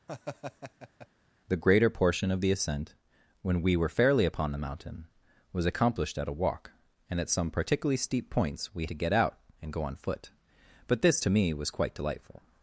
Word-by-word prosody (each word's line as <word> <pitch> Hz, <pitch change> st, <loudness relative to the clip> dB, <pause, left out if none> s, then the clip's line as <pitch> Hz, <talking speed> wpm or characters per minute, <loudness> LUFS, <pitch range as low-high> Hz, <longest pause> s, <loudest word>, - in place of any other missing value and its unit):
The 95 Hz, -, +1 dB
greater 95 Hz, +7 st, +6 dB
portion 90 Hz, +1 st, +1 dB
of 95 Hz, 0 st, 0 dB
the 95 Hz, 0 st, +2 dB
ascent, 80 Hz, -6 st, -2 dB, 0.5 s
when 90 Hz, -2 st, 0 dB
we 90 Hz, +1 st, +3 dB
were 85 Hz, -2 st, +1 dB
fairly 130 Hz, +8 st, +5 dB
upon 75 Hz, -1 st, -1 dB
the 70 Hz, -, -6 dB
mountain, 75 Hz, +3 st, -9 dB, 0.5 s
was 90 Hz, -2 st, -2 dB
accomplished 95 Hz, -2 st, 0 dB
at -, -, -4 dB
a -, -, -3 dB
walk, 70 Hz, -, -3 dB, 0.4 s
and 90 Hz, -1 st, -2 dB
at 85 Hz, -, -4 dB
some 85 Hz, -3 st, +2 dB
particularly 145 Hz, -, 0 dB
steep 125 Hz, -1 st, -2 dB
points 70 Hz, -3 st, -2 dB
we 80 Hz, -, -4 dB
to 85 Hz, -, -7 dB
get 75 Hz, -, -2 dB
out -, -, +3 dB, 0.2 s
and 75 Hz, -, -10 dB
go 80 Hz, -, -4 dB
on 70 Hz, -2 st, -5 dB
foot. -, -, -7 dB, 0.6 s
But 125 Hz, -, +1 dB
this 175 Hz, -4 st, +6 dB
to 100 Hz, -, +1 dB
me 95 Hz, -5 st, +3 dB
was 75 Hz, -1 st, -3 dB
quite -, -, -3 dB
delightful. -, -, -7 dB
90 Hz, 185 wpm, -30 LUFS, 80-100 Hz, 0.6 s, greater